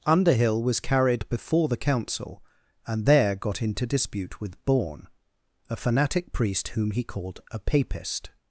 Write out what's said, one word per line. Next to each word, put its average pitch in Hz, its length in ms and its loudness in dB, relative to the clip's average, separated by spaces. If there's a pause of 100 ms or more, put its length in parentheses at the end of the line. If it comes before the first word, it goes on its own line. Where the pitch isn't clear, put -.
Underhill 120 580 4
was 123 160 0
carried 131 500 2
before 160 380 0
the 123 100 0
Council, - 640 -2 (460)
and 110 180 -2
there 117 300 6
got 98 260 -4
into 113 240 -2
dispute 104 560 -4
with 95 240 -10
Bourne, 101 420 0 (640)
a 117 60 -2
fanatic 139 560 0
priest - 380 -2
whom 107 220 -2
he 104 120 -2
called 92 380 -8 (100)
a 110 80 -8
papist. - 720 -2 (180)